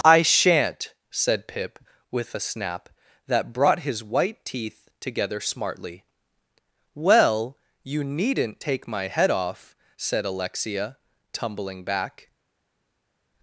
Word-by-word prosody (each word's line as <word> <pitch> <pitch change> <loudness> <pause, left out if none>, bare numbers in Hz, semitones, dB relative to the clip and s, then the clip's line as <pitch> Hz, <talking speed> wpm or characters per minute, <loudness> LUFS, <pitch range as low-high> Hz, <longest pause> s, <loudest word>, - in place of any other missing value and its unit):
"I 165 +1 +10
shan't," 170 -1 +5 0.2
said - - +1
Pip, - - -7 0.3
with 120 -2 -4
a - - -4
snap 95 -5 -5 0.4
that - - 0
brought 140 +5 +4
his 115 -6 -3
white 180 - -1
teeth 115 -4 -7
together - - -3
smartly. 85 +2 -5 0.9
"Well, 145 - +5 0.2
you 145 +2 -3
needn't 145 - -1
take 135 -4 -3
my 100 -4 -4
head 170 - +3
off," 90 0 -3 0.2
said - - -1
Alexia, 100 +5 -4 0.3
tumbling 100 -5 -6
back. 100 +1 -4
120 Hz, 110 wpm, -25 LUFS, 100-150 Hz, 0.9 s, I